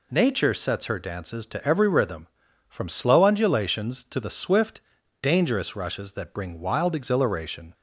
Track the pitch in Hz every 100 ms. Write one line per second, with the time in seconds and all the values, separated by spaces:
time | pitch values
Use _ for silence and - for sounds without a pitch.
0 | _ 131 254 262 143 104 - 117 - 101
1 | 87 87 - 117 107 - 139 170 208 156
2 | 92 80 85 _ _ _ _ - 95 -
3 | 123 143 196 208 214 120 95 - 107 127
4 | - 135 110 - - 196 220 - _ _
5 | _ _ 135 180 160 107 85 104 87 -
6 | 98 - 87 - 92 85 90 127 175 156
7 | 123 127 127 87 82 - 82 _